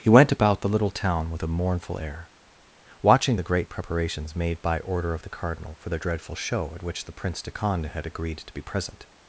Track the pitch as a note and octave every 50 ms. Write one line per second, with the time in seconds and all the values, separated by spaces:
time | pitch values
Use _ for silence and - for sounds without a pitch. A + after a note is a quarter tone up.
0 | - A2+ A2 B2 C#3+ - C3+ - A2+ G#2 G2+ - - G2+ G#2 G#2 G#2+ G2 - -
1 | - F#2+ F2 E2 D#2+ D#2+ E2 E2+ F2 E2 E2 E2+ F2+ F#2 F2+ F2 - - F#2 F#2+
2 | D#2+ D2+ D2 E2 E2 - - - - - _ - - - - - _ - - -
3 | - G2+ A#2 C3 - - A#2+ F#2+ E2+ - F2+ F2+ E2+ - - - F2+ - E2+ E2+
4 | E2 E2 - - D2+ D#2 D#2 E2+ E2+ E2+ E2 - - E2+ E2 D#2 - F#2 F#2 F2+
5 | E2+ E2+ E2 D#2+ - - - - - E2+ E2 - D#2+ D#2+ D#2 - - F2 F2 D#2+
6 | - F2+ E2+ E2 - - D#2+ - - - A#2+ G#2 E2 C#2+ D#2 E2 F2+ F2 E2 -
7 | - - - - - F#2 E2 - - - - - G#2+ G#2 F#2+ F2 D#2 D2+ - D#2+
8 | D2 D#2 - - E2 E2 D#2+ - - - - C#2+ - - - G2+ - - - -
9 | - - - - -